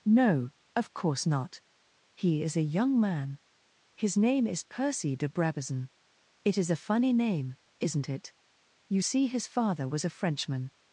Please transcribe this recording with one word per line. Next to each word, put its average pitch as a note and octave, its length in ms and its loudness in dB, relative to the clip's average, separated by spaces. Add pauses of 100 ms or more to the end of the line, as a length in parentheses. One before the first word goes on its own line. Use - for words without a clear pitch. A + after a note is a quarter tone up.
"No; G#3 460 4 (240)
of - 180 -2
course D3+ 340 -2
not. C#3+ 340 -2 (540)
He D#3+ 260 0
is D#3+ 160 -2
a E3 40 2
young G#3+ 380 2
man. D3 400 -2 (560)
His G3+ 220 -2
name A#3+ 300 4
is F#3+ 160 -4
Percy B3+ 520 -4
de C#3+ 140 -4
Brabazon. C#3+ 600 -4 (540)
It G3+ 140 2
is F3+ 140 0
a E3 40 2
funny A#3+ 380 0
name, F3 420 0 (240)
isn't D3 300 -2
it? - 240 -8 (540)
You G3 140 0
see, C4 280 0
his A#3+ 200 -4
father F3 420 -2
was D3+ 160 -2
a F3 40 -2
Frenchman." C#3 640 -4 (220)